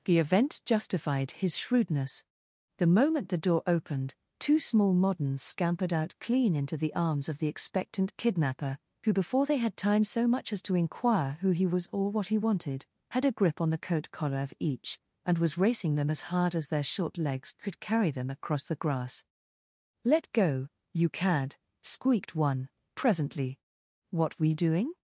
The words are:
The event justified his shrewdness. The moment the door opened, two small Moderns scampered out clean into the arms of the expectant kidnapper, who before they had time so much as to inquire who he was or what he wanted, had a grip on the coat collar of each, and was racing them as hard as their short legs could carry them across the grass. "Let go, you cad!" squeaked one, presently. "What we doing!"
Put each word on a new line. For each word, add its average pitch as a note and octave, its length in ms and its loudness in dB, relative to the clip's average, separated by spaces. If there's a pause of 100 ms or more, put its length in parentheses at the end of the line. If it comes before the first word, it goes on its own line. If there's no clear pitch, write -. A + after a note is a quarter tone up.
The F3 120 4
event F#3 480 2
justified D3+ 640 -2
his - 260 -2
shrewdness. D#3+ 680 0 (520)
The F3 100 4
moment B3+ 420 4
the F3 80 0
door E3+ 300 2
opened, C#3+ 480 -2 (240)
two D4+ 200 2
small G3+ 340 2
Moderns F3+ 500 0
scampered F3 500 -2
out D#3+ 260 -2
clean A#3+ 360 2
into C#3+ 200 -2
the D3+ 200 -2
arms D#3+ 340 0
of D3+ 80 -4
the D#3 100 -2
expectant - 720 -4
kidnapper, C#3+ 600 0 (240)
who G#3+ 100 2
before B3+ 320 2
they C#4+ 120 0
had A#3 200 -2
time G#3 260 2
so A#3 240 0
much A#3+ 240 -2
as G3 120 -4
to F#3 120 -2
inquire E3+ 680 0
who F#3+ 100 2
he F3+ 160 2
was F3 240 -2
or G3 180 -2
what G#3 180 -2
he G#3+ 100 0
wanted, F#3+ 480 -2 (260)
had B3+ 140 -2
a C#4 60 4
grip F3+ 300 0
on D#3+ 80 2
the D#3+ 80 0
coat D#3+ 340 -2
collar C#3 280 -2
of C#3 200 -4
each, - 400 -4 (260)
and F3 120 2
was E3 200 0
racing F3+ 380 0
them D3 140 0
as D#3 120 -2
hard F3 340 0
as D#3+ 120 -2
their D3+ 160 0
short - 340 -4
legs C#3+ 440 -4
could - 180 -8
carry A3 300 0
them C3 200 -4
across C#3 360 -4
the D#3+ 100 -2
grass. C3 480 -4 (800)
"Let D4 300 2
go, C#3+ 340 0 (260)
you E3 160 2
cad!" D3+ 480 0 (260)
squeaked - 520 -2
one, C#3 340 0 (260)
presently. C#3+ 640 0 (500)
"What E3 300 -2
we D#3 160 4
doing!" E3+ 380 0 (220)